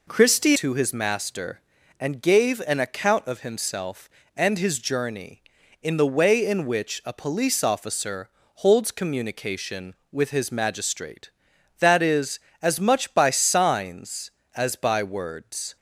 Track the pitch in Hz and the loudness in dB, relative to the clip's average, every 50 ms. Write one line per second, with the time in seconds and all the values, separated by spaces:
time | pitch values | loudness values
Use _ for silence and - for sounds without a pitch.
0 | _ _ - - 226 247 - - - 302 294 - - 139 123 135 131 110 120 117 | _ _ 6 6 6 6 6 2 4 2 2 4 2 -2 0 0 -2 -2 -2 -2
1 | 107 104 104 101 - - _ 98 90 90 90 _ _ _ _ _ _ _ _ _ | -2 -2 -2 -2 -6 -8 _ -8 -8 -8 -10 _ _ _ _ _ _ _ _ _
2 | 131 143 143 120 - 165 190 214 240 247 262 226 - - 147 139 127 - - - | -6 -6 -6 -2 2 6 6 6 6 4 -2 -4 -2 -2 0 0 -2 -4 -4 -2
3 | - 202 214 214 - 127 127 - - 123 113 104 - - - 98 92 92 95 - | 2 2 2 2 0 -6 -8 -8 -8 -10 -8 -6 -6 -6 -6 -6 -6 -8 -10 -12
4 | - _ _ _ _ _ _ - 170 196 214 175 185 202 151 120 - - 135 123 | -20 _ _ _ _ _ _ 0 0 0 2 0 -2 -2 -2 -4 -4 -4 -2 -2
5 | 123 117 110 101 90 - - _ _ _ _ _ _ _ _ _ - 160 165 156 | -2 -4 -8 -10 -14 -16 -18 _ _ _ _ _ _ _ _ _ -6 -4 2 2
6 | 147 139 131 147 165 196 220 240 208 190 208 190 156 120 120 107 104 - - - | 2 2 4 4 4 4 4 4 2 0 -2 -2 -2 -2 -2 -2 -2 -4 -10 -10
7 | _ 123 - - - 147 151 208 262 269 - - - 117 104 - - 107 - - | _ -12 -14 -8 -6 -6 -2 -2 -2 0 0 0 0 0 0 -2 -4 -8 -6 -6
8 | - 107 98 95 95 _ _ _ _ _ _ - - 196 208 240 220 - - - | -6 -6 -8 -10 -12 _ _ _ _ _ _ 0 4 6 6 6 4 -2 -6 -4
9 | 190 165 143 127 117 107 - - - 110 95 92 - - 107 95 92 92 - _ | -4 -2 -2 -4 -4 -6 -8 -8 -6 -6 -6 -6 -6 -10 -8 -10 -10 -12 -16 _
10 | _ _ - 139 143 135 143 139 120 - 120 117 110 110 98 101 98 - - - | _ _ -2 -2 -2 0 0 -4 -4 -2 -2 -2 -2 -2 -2 -4 -6 -6 -6 -6
11 | 87 76 - - - - _ _ _ _ _ _ _ _ _ _ 170 170 175 175 | -10 -14 -14 -18 -20 -20 _ _ _ _ _ _ _ _ _ _ 4 4 6 6
12 | 165 160 156 147 139 135 - - _ _ _ _ - 170 156 151 196 220 262 262 | 4 4 2 2 0 -2 -8 -12 _ _ _ _ -2 -2 0 2 2 2 2 2
13 | - - _ - 147 135 - - - - - 180 185 170 131 104 98 92 87 92 | 0 0 _ 4 4 4 4 2 0 2 4 4 4 4 2 0 -2 -6 -12 -14
14 | - - - - - - _ _ _ _ _ 123 127 127 113 _ - 117 110 107 | -14 -14 -12 -12 -12 -14 _ _ _ _ _ -4 -4 -4 -2 _ 0 0 0 0
15 | 104 95 95 98 90 82 80 82 - _ - - - - - _ | -2 -4 -6 -6 -6 -6 -8 -12 -14 _ -12 -10 -10 -10 -12 _